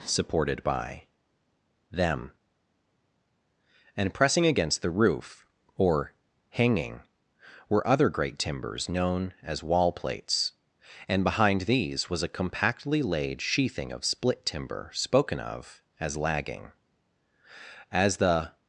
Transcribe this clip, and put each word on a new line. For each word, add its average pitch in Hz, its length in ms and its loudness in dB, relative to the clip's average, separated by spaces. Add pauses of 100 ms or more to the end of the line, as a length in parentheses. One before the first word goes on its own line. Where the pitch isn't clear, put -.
Supported 73 600 0
by 65 400 -2 (840)
them, 82 420 -2 (1600)
and 98 180 2
pressing 151 320 4
against 101 360 2
the 90 80 0
roof 85 560 2 (300)
or 82 380 2 (340)
"hanging," 80 540 0 (680)
were 104 180 2
other 135 220 4
great 71 300 -2
timbers 60 500 -6
known 90 540 0
as 78 200 -6
"wall 87 300 2
plates," - 600 -4 (540)
and 98 160 0
behind 95 400 2
these 107 460 -2
was 82 140 -2
a 82 60 -4
compactly 123 760 -2
laid 80 400 -2
sheathing 78 500 -2
of 62 120 -10
split - 420 -2
timber 64 480 -8
spoken - 440 2
of 58 440 -12 (180)
as 76 160 -4
"lagging." 71 560 -4 (1200)
As 95 240 4
the 82 360 2 (160)